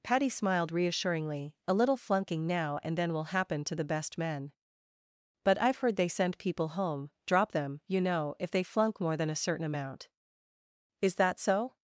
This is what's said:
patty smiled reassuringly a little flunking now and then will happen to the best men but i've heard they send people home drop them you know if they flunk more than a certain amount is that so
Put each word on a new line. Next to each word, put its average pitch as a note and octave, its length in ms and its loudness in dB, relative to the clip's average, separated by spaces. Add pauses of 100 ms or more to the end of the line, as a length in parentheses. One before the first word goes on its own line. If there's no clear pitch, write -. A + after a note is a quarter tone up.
patty C4 260 2
smiled F3+ 420 0
reassuringly D#3+ 840 -2 (120)
a F#3+ 60 2
little B3 240 4
flunking F#3 500 0
now E3 360 0
and D#3+ 140 -2
then E3+ 160 0
will D#3 220 -4
happen F3 280 0
to D#3 120 -4
the D#3 100 -2
best D#3 320 -4
men D3 340 -4 (920)
but G3 180 4
i've B3+ 180 2
heard A#3 160 2
they F3+ 120 2
send F#3 300 0
people E3 320 -2
home D3+ 420 -4 (160)
drop F#3+ 260 4
them C#3+ 360 -2
you F#3+ 140 0
know E3+ 400 0
if F3+ 120 -4
they F#3 120 2
flunk A3 360 0
more D#3+ 180 0
than D#3 120 0
a D#3 60 -2
certain E3 300 -2
amount C#3+ 440 -6 (920)
is F#3+ 140 2
that F#3 240 2
so G#3+ 340 0 (180)